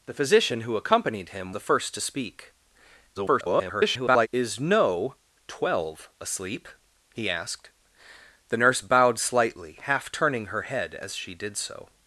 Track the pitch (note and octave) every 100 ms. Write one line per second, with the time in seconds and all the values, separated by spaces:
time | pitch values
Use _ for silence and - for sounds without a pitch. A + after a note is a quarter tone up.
0 | - A#2+ C#3 G#3+ G#3+ A#2 A2+ G#2+ - A#3
1 | F3 G#2+ E2+ G2 F#2 G2 - C3+ - -
2 | - C#3 A2+ - - _ _ _ - -
3 | _ - - B2+ - F#2+ F#2 G2+ - B2
4 | B2 B2 A2+ B2 A#2 G#2 D3+ G#3+ C#3 F2
5 | A#2+ - _ _ - - E3+ B2+ D#2+ D#2+
6 | - _ - - F#2+ C#3 - - _ _
7 | _ - G#2 E2+ E2+ - - _ _ _
8 | - - - _ _ A2+ B2 B2+ G2 B2+
9 | B2 A2+ - B2 A#2 - E2 D#2+ - C#3
10 | - - D#3 B2 G2+ G#2 - C3 E2+ D#2
11 | G2 - - F2 G#2 G2+ - - - _